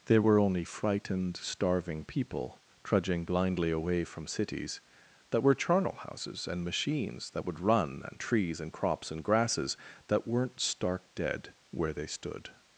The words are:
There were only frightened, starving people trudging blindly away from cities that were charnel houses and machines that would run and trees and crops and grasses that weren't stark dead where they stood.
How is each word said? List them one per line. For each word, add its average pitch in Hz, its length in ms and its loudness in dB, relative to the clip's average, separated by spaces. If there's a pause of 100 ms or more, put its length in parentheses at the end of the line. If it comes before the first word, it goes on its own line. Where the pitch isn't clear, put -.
There 110 160 8
were 107 200 8
only 95 240 4
frightened, 95 720 -2
starving 87 680 -2
people 73 560 -6 (220)
trudging 90 420 2
blindly 90 460 0
away 85 320 0
from 80 240 -10
cities - 540 -6 (500)
that 117 120 2
were 135 100 8
charnel 175 400 2
houses - 540 -12
and 87 160 -4
machines 117 680 -4
that - 140 -6
would 78 140 -4
run 85 460 2
and - 140 -14
trees 87 400 0
and 80 140 -8
crops - 380 -2
and 80 120 -6
grasses 107 540 0 (300)
that - 200 0
weren't 123 320 -2
stark - 440 -2 (100)
dead - 400 -4 (180)
where 80 220 -2
they 76 140 -6
stood. - 440 -10 (260)